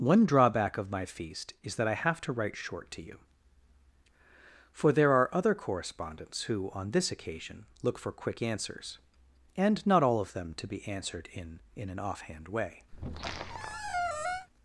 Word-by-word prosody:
One 190 Hz, -, +8 dB
drawback 120 Hz, -, +6 dB
of 100 Hz, -2 st, -5 dB
my 95 Hz, -2 st, -3 dB
feast 85 Hz, -3 st, -9 dB
is -, -, -7 dB
that 115 Hz, -2 st, +1 dB
I 110 Hz, -, +2 dB
have 165 Hz, +10 st, +1 dB
to -, -, -3 dB
write 110 Hz, -5 st, -3 dB
short -, -, -8 dB
to -, -, -11 dB
you; -, -, -16 dB, 1.5 s
for 155 Hz, -, +5 dB
there 145 Hz, -1 st, +7 dB
are 125 Hz, -1 st, +7 dB
other 185 Hz, +5 st, +4 dB
correspondents 85 Hz, -, -6 dB
who 100 Hz, -4 st, -3 dB
on 95 Hz, 0 st, -7 dB
this 180 Hz, -, +3 dB
occasion 80 Hz, 0 st, -10 dB, 0.2 s
look -, -, 0 dB
for -, -, -6 dB
quick -, -, -6 dB
answers, 115 Hz, -4 st, -4 dB, 0.6 s
and 200 Hz, -1 st, +3 dB
not 190 Hz, -4 st, +8 dB
all 120 Hz, -4 st, +5 dB
of 95 Hz, -3 st, -5 dB
them 85 Hz, -4 st, -8 dB
to -, -, -8 dB
be 100 Hz, 0 st, -8 dB
answered 95 Hz, -4 st, -6 dB
in 80 Hz, -3 st, -13 dB, 0.2 s
in -, -, -8 dB
an 95 Hz, -, -8 dB
offhand 85 Hz, -5 st, -8 dB
way. 110 Hz, +4 st, -4 dB
110 Hz, 165 wpm, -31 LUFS, 95-145 Hz, 1.5 s, One